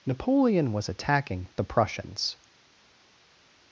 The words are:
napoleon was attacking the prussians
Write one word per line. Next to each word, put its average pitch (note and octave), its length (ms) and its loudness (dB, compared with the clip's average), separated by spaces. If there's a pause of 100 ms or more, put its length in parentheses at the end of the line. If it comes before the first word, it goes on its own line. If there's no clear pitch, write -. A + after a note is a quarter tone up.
napoleon A3 640 2
was G#2 180 -2
attacking F#2+ 680 -2
the G#2 80 -2
prussians - 720 -2 (1300)